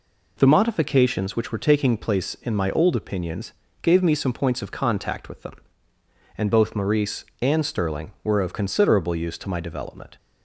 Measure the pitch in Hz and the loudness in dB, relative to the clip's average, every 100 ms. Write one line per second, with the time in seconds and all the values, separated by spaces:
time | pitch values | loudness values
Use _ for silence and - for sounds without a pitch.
0 | _ _ _ _ 135 156 226 202 151 139 | _ _ _ _ 6 6 4 0 0 4
1 | 127 - 98 - - 107 - 147 131 113 | 2 2 -4 -4 -4 -4 2 2 2 0
2 | - 101 - - - 104 95 - 175 123 | 0 0 -2 -8 -4 0 0 2 0 0
3 | - 95 85 87 - _ _ _ - 180 | -4 -6 -4 -6 -10 _ _ _ 2 2
4 | 180 147 135 120 135 120 98 - 127 104 | 2 0 -2 0 -2 -2 -6 -4 -2 -2
5 | - - - - - - _ _ _ _ | -4 -8 -12 -12 -12 -14 _ _ _ _
6 | _ _ _ - 104 110 107 107 98 107 | _ _ _ -4 2 2 2 0 0 0
7 | 104 - - _ 127 160 147 - 82 76 | -2 -6 -16 _ 0 0 -2 -2 -2 -4
8 | 78 - 107 104 90 - 98 - 196 107 | -8 -8 -2 0 0 -2 -4 2 4 4
9 | 85 85 85 - 98 87 85 82 53 - | 2 -2 -4 -6 -6 -6 -6 -8 -10 -12
10 | - - _ _ | -18 -20 _ _